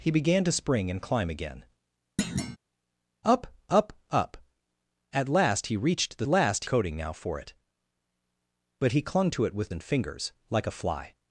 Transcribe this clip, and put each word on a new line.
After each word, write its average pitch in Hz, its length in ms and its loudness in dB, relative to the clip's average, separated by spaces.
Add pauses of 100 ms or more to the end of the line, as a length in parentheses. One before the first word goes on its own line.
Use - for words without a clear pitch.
He - 80 0
began 160 360 4
to 175 60 2
spring 110 380 2
and 92 100 -2
climb 107 300 0
again. 76 340 -8 (1600)
Up, 247 240 4 (220)
up, 208 240 4 (180)
up - 280 0 (760)
at 135 160 -2
last 147 380 2
he 110 100 -2
reached 147 400 -2
the 113 100 -2
last 147 380 2
coating 95 300 0
now 80 180 -6
for 78 260 -6
it. - 140 -16 (1300)
But 127 120 2
he 143 120 2
clung 185 280 0
to 113 140 0
it 90 80 -4
with 101 180 -6
and 80 100 -6
fingers, - 500 -4 (160)
like 110 200 0
a 98 40 -4
fly. 76 420 -6 (160)